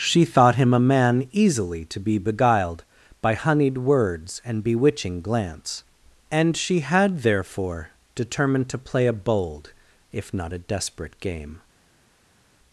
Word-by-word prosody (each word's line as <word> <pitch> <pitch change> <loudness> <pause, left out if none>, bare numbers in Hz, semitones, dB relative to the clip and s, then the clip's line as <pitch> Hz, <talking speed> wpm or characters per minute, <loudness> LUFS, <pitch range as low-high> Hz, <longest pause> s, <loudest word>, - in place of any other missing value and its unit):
She 170 -1 +5
thought 125 -5 +6
him 125 -2 +4
a 125 - +5
man 125 0 +3
easily 105 - +1
to 95 - -10
be 110 +2 -1
beguiled 105 -5 +1 0.4
by 110 - +1
honeyed 145 +2 +1
words 110 - 0
and 110 -3 -5
bewitching 115 -6 +1
glance, 100 -5 -5 0.5
and 160 +1 +2
she 175 +2 0
had, 180 +2 +2
therefore, 95 -6 -2 0.3
determined 130 +1 -1
to 130 - -6
play 125 0 0
a - - +2
bold, 95 -8 -4 0.4
if - - -9
not 90 -2 -7
a 90 - -9
desperate 90 - -7
game. 80 -4 -10
115 Hz, 135 wpm, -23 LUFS, 95-135 Hz, 0.5 s, thought